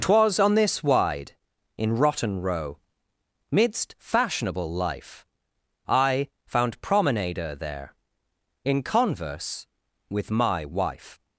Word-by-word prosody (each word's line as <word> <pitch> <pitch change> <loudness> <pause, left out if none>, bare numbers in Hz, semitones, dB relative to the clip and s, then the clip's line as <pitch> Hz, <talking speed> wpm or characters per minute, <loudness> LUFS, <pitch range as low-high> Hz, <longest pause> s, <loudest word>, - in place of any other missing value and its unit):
'Twas 215 +1 +5
on 205 +1 +5
this 215 -5 +3
wide, 80 - +2 0.4
In 110 +1 0
Rotten 115 -7 +1
Row, 80 -6 -4 0.7
Midst 230 +2 +2
fashionable 190 - -1
life, 90 -2 -5 0.6
I 135 +1 +3 0.2
found 120 -1 0
promenader 95 - 0
there, 70 -1 -9 0.7
In 140 +1 +1
converse, 135 - -1 0.4
with 105 +1 -4
my 110 -8 +1
wife! 70 - -5
115 Hz, 100 wpm, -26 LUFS, -, 0.7 s, Twas